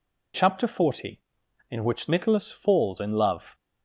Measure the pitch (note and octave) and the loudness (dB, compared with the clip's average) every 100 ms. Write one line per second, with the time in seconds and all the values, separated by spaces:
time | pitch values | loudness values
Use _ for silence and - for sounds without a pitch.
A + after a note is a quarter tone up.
0 | _ _ _ - F#3+ - A#3+ - D#3+ - | _ _ _ 2 2 2 -6 0 0 0
1 | - A2 _ _ _ _ _ A#2+ A2 A#2 | -10 -14 _ _ _ _ _ -2 -2 -2
2 | - F3 A3 G#3+ - - - F#3 G#2 F#2 | -2 0 2 0 -2 -4 0 2 0 -4
3 | G#2 G#2+ G#2 F2 - _ _ _ | -4 0 0 0 -8 _ _ _